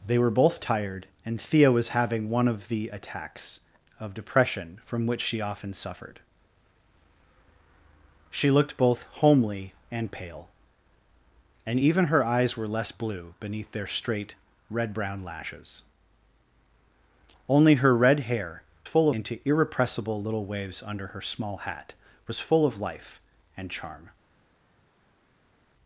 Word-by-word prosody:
They 120 +3 +2
were 120 0 +4
both 130 +10 +4
tired 100 -5 -3 0.2
and 115 0 -5
Thea 145 +3 +6
was 120 -1 +2
having 115 -2 0
one 120 +1 +3
of 105 -4 -3
the 110 -1 -4
attacks 105 - -9 0.4
of 105 -3 -10
depression 105 -5 0
from 115 -1 -3
which 120 0 -1
she 115 -2 -1
often 105 -1 -6
suffered. 95 - -7 2.1
She 140 - +3
looked 145 +1 +3
both 125 -2 +3
homely 110 -11 +3 0.2
and 115 -3 -5
pale, 85 -3 -13 1.2
and 120 +3 0
even 165 +7 +4
her 150 -4 +4
eyes 120 +1 +1
were 110 -1 -5
less 110 0 -2
blue 95 -7 -8
beneath 105 0 -8
their 100 -3 -6
straight, 105 +1 -2 0.3
red 115 -1 -3
brown 100 -2 -5
lashes. 85 - -8 1.7
Only 150 +3 +8
her 130 -1 +5
red 130 +5 +6
hair 105 - -5 0.2
full 160 -1 +3
into 110 -1 -4
irrepressible 125 -7 +1
little 110 0 -4
waves 100 -2 -5
under 100 -2 -8
her 100 0 -12
small 100 -3 -4
hat - - -9 0.3
was 115 0 -3
full 160 -1 +4
of 110 -7 -5
life 95 -6 -9 0.4
and 95 -1 -10
charm. 90 - -9
115 Hz, 130 wpm, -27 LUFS, 100-125 Hz, 2.1 s, Only